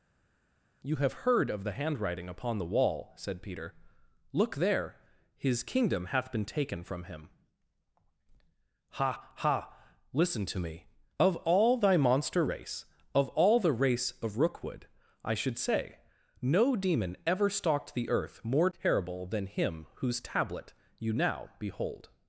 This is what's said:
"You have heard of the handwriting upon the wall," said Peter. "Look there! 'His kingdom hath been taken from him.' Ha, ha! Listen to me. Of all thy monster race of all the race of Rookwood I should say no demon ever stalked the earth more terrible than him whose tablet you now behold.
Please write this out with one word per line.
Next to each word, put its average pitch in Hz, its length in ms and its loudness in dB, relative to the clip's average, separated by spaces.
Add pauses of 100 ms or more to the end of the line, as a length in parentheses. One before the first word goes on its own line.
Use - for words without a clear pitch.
(840)
"You 143 120 -2
have - 280 0
heard 220 240 4
of 104 140 -4
the 98 100 -2
handwriting 92 560 -2
upon 110 300 -4
the 87 60 -2
wall," 95 500 0
said 92 260 -8
Peter. 87 340 -10 (580)
"Look 170 240 0
there! 139 400 0 (400)
'His 123 260 0
kingdom 123 440 0
hath - 260 -2
been 107 120 -2
taken 101 380 -4
from 87 220 -8
him.' 78 260 -14 (1700)
Ha, 135 400 -2
ha! 139 380 -2 (380)
Listen 123 340 0
to - 120 -4
me. 82 280 -6 (320)
Of 175 180 4
all 214 400 4
thy 196 200 4
monster 143 480 4
race - 440 -4 (260)
of 139 180 2
all 202 280 4
the 185 140 2
race 123 400 0 (100)
of 107 160 -4
Rookwood 117 480 -2 (380)
I 113 100 -2
should 120 240 -2
say - 420 -2 (420)
no 208 340 4
demon 143 400 0 (100)
ever 190 240 2
stalked 151 440 -2
the 120 140 -2
earth 98 340 0
more 143 280 2
terrible 92 560 0
than 98 200 -2
him 87 400 -4 (100)
whose 120 260 -2
tablet 90 500 -4 (260)
you 110 140 -2
now 107 380 -2 (100)
behold. 92 500 -6 (180)